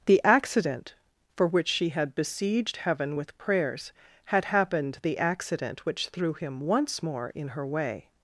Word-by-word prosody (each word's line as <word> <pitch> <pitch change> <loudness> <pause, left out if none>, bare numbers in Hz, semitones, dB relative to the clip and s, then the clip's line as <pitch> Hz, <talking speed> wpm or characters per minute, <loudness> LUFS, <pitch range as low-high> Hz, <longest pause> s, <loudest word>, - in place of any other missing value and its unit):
The 195 -2 +8
accident 240 +6 +4 0.4
for 185 - +4
which 175 -2 +2
she 175 0 +2
had 150 -4 -2
besieged 200 +9 -1
Heaven 150 -4 -1
with 145 0 -7
prayers 185 -9 -1 0.3
had 195 -2 +2
happened 170 -9 +1
the 165 - -1
accident 170 +2 -2
which - - -2
threw 175 -3 -2
him 150 -4 -8
once 235 - +1
more 130 -8 -5
in 145 -3 -9
her 140 +2 -7
way. 150 +2 -4
165 Hz, 160 wpm, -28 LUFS, 145-195 Hz, 0.4 s, The